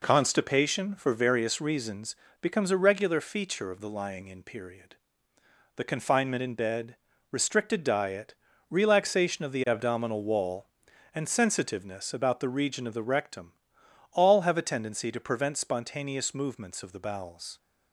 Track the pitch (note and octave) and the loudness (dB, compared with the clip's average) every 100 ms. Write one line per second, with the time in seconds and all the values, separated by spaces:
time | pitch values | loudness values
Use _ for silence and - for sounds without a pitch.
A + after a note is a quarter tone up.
0 | - C#3 B2+ - - C#3 D3 - G3 F#3+ | 6 4 6 0 2 2 2 -2 -4 -2
1 | C#3+ A2+ A#2+ B2 A2+ - D3+ D3+ A2 G2+ | -2 2 4 4 0 -2 -2 -4 -4 -8
2 | A2 - - _ E3+ G#3+ F#3+ F#3+ G3 G3 | -12 -14 -20 _ -2 0 0 4 4 4
3 | G3 D#3+ - G#3 F#3+ - G2 F#2 G#2 G#2 | 2 0 -2 -6 -6 -6 -6 -6 -8 -6
4 | G2+ F#2+ F#2+ F#2 - A#2 F2+ F#2 F2+ - | -6 -8 -12 -16 -14 -14 -14 -18 -20 -20
5 | _ _ _ _ _ _ _ - B2+ C#3+ | _ _ _ _ _ _ _ -8 -4 -4
6 | - C3+ C3+ B2 B2+ A#2 A2 A2+ A#2 - | 4 4 4 -2 -4 -2 0 -2 -6 -16
7 | _ _ _ C3+ - G#3+ G3+ G#3+ C#3 G#2 | _ _ _ -4 2 2 2 -2 2 2
8 | G2 F#2+ A2 _ _ _ _ F3 G#3+ G3+ | 0 -4 -10 _ _ _ _ 0 6 6
9 | G3 F#3+ F3 - D3 C3+ B2 A2+ A#2+ A#2 | 4 0 0 0 -4 0 0 2 2 0
10 | A#2 G#2+ G#2 G#2+ F#2 F#2 _ _ _ - | -2 -2 0 0 0 -4 _ _ _ -20
11 | - D#3 D#3 - A#3 - D3 G#2 G2 F#2+ | -12 -8 -2 2 2 2 -2 -4 -8 -12
12 | - B2+ C3 B2 C3 C3 C#3+ C3 B2 A2 | -10 0 0 0 -2 -2 -2 -4 -6 -6
13 | A2 C#3 - - F2 _ _ _ _ - | 0 -2 -2 -16 -18 _ _ _ _ -20
14 | _ - F#3 G3+ F3 E3 D#3+ B2+ A2 G#2+ | _ 4 8 8 6 0 0 -4 -4 -4
15 | A#2 G#2+ - A#2+ C#3 D3+ - B2 A#2+ D3 | -6 -6 -4 0 0 -2 -2 -4 -4 -8
16 | C#3 C3+ - C3+ C#3+ A#2+ F#2+ - F#2+ F#2+ | -6 -4 -4 -4 -6 -6 -12 -12 -14 -10
17 | G#2 G2+ F2+ E2+ - - _ _ _ | -8 -6 -10 -12 -16 -16 _ _ _